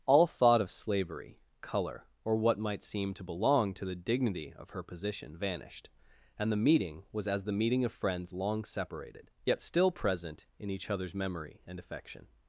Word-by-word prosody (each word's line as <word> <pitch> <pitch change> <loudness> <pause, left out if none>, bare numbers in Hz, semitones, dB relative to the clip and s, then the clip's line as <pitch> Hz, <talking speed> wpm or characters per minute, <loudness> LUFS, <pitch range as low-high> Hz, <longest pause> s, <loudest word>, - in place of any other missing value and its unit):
All 145 +6 +9
thought 120 -6 +7
of 100 - -3
slavery, 95 -6 -3 0.2
color, - - -3 0.2
or 110 0 +3
what 110 -1 +3
might 105 -2 -3
seem 100 -2 -3
to 95 - -12
belong 105 +5 +3
to - - -7
the 95 -1 -4
dignity 105 -1 -1
of - - -16
her - - -6
position 90 -3 -7
vanished, 95 -1 -5 0.5
and 105 +1 0
the 105 - +2
meeting 105 - +4
was 105 -1 -4
as 100 0 0
the 105 - -3
meeting 115 +5 +3
of 120 - -1
friends 90 -5 -3
long 105 +4 -2
separated, - - -7 0.2
yet - - +3
still 185 +2 +4
present 90 - -3
in 100 - -6
each 95 +1 -5
other's 95 -4 -3
memory 90 -5 -5
and 90 0 -10
affection. 90 - -11
100 Hz, 185 wpm, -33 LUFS, 90-110 Hz, 0.5 s, All